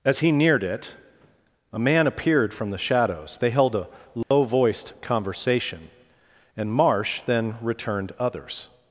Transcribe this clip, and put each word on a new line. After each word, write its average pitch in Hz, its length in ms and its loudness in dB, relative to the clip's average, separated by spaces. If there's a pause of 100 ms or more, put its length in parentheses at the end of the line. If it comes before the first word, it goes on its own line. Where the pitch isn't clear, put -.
As 135 160 2
he 165 120 4
neared 147 320 4
it, 95 320 -6 (760)
a 110 80 -6
man 151 280 4
appeared 135 460 2
from 104 180 -6
the 98 60 -8
shadows. 98 640 -2
They 120 120 2
held 131 240 2
a 92 120 -4 (280)
low 139 280 2
voiced 120 580 0
conversation, 101 880 -2 (680)
and 107 160 -4
Marsh 120 520 0
then 113 360 -2
returned 110 580 -4
others. 113 480 -6 (240)